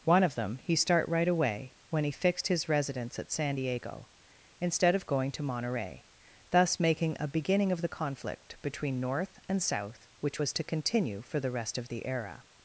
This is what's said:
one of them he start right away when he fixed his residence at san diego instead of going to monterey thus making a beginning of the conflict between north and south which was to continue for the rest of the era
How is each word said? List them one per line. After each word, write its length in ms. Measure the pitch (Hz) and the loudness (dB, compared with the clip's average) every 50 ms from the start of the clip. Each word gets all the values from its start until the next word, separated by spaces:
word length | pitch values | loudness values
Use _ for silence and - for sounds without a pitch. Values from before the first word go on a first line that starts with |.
| _ | _
one 200 | 160 170 190 196 | 6 6 6 6
of 120 | 160 - | 4 2
them 240 | 123 107 95 117 135 - | 0 -2 -2 -4 -4 0
he 120 | - 165 | 0 2
start 320 | - - - 175 170 - | 2 4 4 4 4 4
right 200 | - 165 165 170 | 2 0 2 2
away 460 | 175 175 165 147 117 104 104 - 127 - _ - - | 2 2 2 2 2 0 -2 -8 -12 -16 _ -8 -2
when 140 | - 156 151 | 0 0 0
he 80 | 147 | 0
fixed 360 | 143 - - 180 175 - - | -2 2 2 2 2 2 -2
his 220 | - 185 160 - - | -2 -2 -2 0 2
residence 500 | 156 147 139 - 127 127 120 120 - - | 2 2 2 0 -4 -6 -6 -6 -6 -8
at 120 | - - | -6 -6
san 240 | - - 151 143 139 | -4 -2 -2 -2 -2
diego 540 | 135 131 127 123 120 - - - 110 113 - - - - - - - - - - - | -2 -2 -2 -2 -4 -4 -8 -10 -12 -14 -18 -20 -20 -20 -20 -20 -20 -20 -20 -8 -4
instead 340 | 175 175 - - 190 175 180 | -2 -2 0 4 4 4 4
of 120 | 196 - | 2 0
going 240 | - 143 135 131 139 - | 0 0 0 0 0 -2
to 100 | - 147 | -4 -4
monterey 640 | 139 123 120 120 123 127 120 104 90 69 64 - - - - - - - - - - | -4 -2 -2 -4 -2 -2 -2 -4 -6 -8 -14 -18 -20 -20 -20 -20 -20 -20 -20 -8 4
thus 280 | - 180 180 175 - - | 6 6 6 6 2 2
making 380 | 170 165 160 - 165 160 156 - | 2 2 4 2 0 -2 0 -2
a 80 | 151 | -4
beginning 440 | 147 - 160 147 - 190 202 202 190 | -2 -2 -2 2 2 2 4 4 2
of 100 | 185 165 | 2 0
the 80 | 170 160 | -2 -4
conflict 680 | - - 156 143 139 - - 110 - - - - - - | -4 -4 -4 -4 -4 -4 -6 -6 -6 -8 -12 -20 -18 -8
between 400 | - 143 - - - 139 131 127 | -6 -6 -4 -2 -2 -2 0 0
north 380 | 127 127 131 151 190 - - - - - | 0 0 0 -2 -4 -4 -8 -18 -4 -2
and 120 | 196 190 | -2 0
south 460 | - - 139 107 101 104 117 - - - - - | 0 0 -2 -2 -4 -6 -10 -14 -20 -20 -10 -4
which 180 | - 147 - | -4 -2 0
was 160 | - 151 139 | 0 -2 -2
to 120 | - - - | -2 -4 -2
continue 580 | - 160 156 - - - 226 180 120 101 98 | -2 -2 -2 0 0 0 2 0 0 -2 -6
for 180 | 120 - - 147 | -8 -4 -4 -2
the 100 | 131 131 | -2 0
rest 280 | 123 120 113 - - 131 | -2 -2 -4 -4 -6 -6
of 100 | 120 117 | -6 -6
the 180 | 123 113 - | -8 -6 -4
era 360 | 123 131 123 110 98 78 62 - _ _ - | -4 -4 -4 -4 -6 -10 -14 -18 _ _ -20